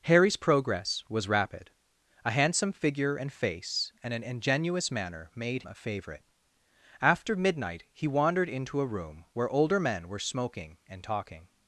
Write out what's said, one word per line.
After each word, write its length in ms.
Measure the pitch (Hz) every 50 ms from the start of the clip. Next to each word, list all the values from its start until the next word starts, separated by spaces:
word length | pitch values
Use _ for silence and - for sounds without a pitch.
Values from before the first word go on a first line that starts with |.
| -
Harry's 320 | - 170 175 185 208 -
progress 640 | - - - 147 139 131 123 101 90 95 - - - - _
was 180 | 107 110 98
rapid. 420 | 98 104 104 98 - - 92 - - _ _ _ _ _ _ _ _ _ _ _
A 60 | 117
handsome 400 | 110 143 139 160 175 - 208 196
figure 440 | 190 - - 151 143 143 139 139 143
and 160 | 139 131 139
face, 600 | - - - 104 80 87 - - - - - - _ _
and 140 | - 120 120
an 80 | 113 117
ingenuous 640 | 123 127 120 110 139 135 147 165 170 175 185 170 -
manner 400 | 131 110 95 87 82 80 82 82 _
made 280 | 117 113 120 123 127 -
a 100 | - -
favorite. 500 | - - 117 104 98 - - 76 - _ _ _ _ _ _ _ _ _ _ _ _ _ - - -
After 360 | 131 143 170 - - - 220
midnight 480 | 180 185 190 175 151 113 90 85 82 - _ _
he 140 | - 156
wandered 420 | 147 135 143 147 160 175 185 180 170
into 320 | 120 131 131 - - 143
a 60 | 139
room 360 | 127 107 95 82 78 76 82 87 _ _
where 160 | 117 120 120
older 300 | - 139 151 156 196 202
men 300 | 175 127 107 87 85 87
were 100 | 101 98
smoking 600 | - - - 131 123 120 - 107 85 80 87 _ _ -
and 120 | 98 95
talking. 460 | 90 - 110 104 98 - 87 80 82 _ _ _ _